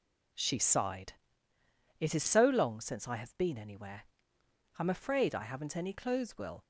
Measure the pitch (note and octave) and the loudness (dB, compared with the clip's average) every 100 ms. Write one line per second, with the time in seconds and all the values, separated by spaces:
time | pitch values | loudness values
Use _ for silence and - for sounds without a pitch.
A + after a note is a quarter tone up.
0 | _ _ _ - - B2+ - C#3 G2 F#2+ | _ _ _ -6 -2 2 4 4 2 -4
1 | F#2+ - _ _ _ _ _ _ _ _ | -12 -16 _ _ _ _ _ _ _ _
2 | D#3 E3 - G#3+ B3+ B3+ C3 A2 - A2+ | 0 0 4 8 8 6 2 0 -8 -8
3 | - A#2 A#2 - F3+ A#2+ G#2+ G2+ C#3+ G3+ | -6 -6 -8 -2 -2 -2 -8 -12 -12 -14
4 | - _ _ _ _ _ _ - F3 F#3 | -16 _ _ _ _ _ _ -2 -2 -2
5 | - C4+ G3 G#2 G#2+ C3 D3+ E3+ F#3 G3 | 0 2 2 0 -6 -8 -6 -4 -6 -6
6 | B3 B3+ A#3+ - F#2 - | -2 -2 -2 -6 -10 -8